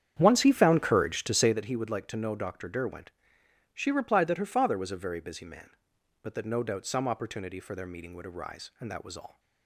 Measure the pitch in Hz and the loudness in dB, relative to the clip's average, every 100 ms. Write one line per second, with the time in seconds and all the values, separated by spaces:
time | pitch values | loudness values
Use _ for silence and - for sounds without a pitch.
0 | _ - 180 247 277 - 180 165 - 104 | _ 6 6 8 6 8 6 6 4 4
1 | 82 - - - 117 107 101 120 110 104 | 4 -4 -2 2 4 2 -4 -6 -4 -6
2 | - 113 110 107 95 - 90 123 120 80 | -6 -6 -4 -4 -8 -8 -8 -4 -4 -6
3 | - _ _ _ _ _ _ - 285 285 | -18 _ _ _ _ _ _ -4 -2 -2
4 | - 202 165 170 202 247 254 101 92 95 | 2 2 2 -2 -2 0 2 0 -4 -6
5 | 92 85 82 82 87 78 - _ _ _ | -6 -6 -8 -12 -14 -16 -20 _ _ _
6 | _ _ 110 - 107 117 117 98 - 127 | _ _ -10 -8 -4 -4 -2 -6 -4 -2
7 | 131 113 113 110 92 92 - 95 92 87 | -2 -4 -6 -8 -8 -10 -10 -10 -10 -10
8 | 85 87 90 87 76 80 - _ 117 90 | -12 -14 -12 -10 -12 -12 -18 _ -10 -10
9 | 92 85 - _ _ _ | -10 -14 -16 _ _ _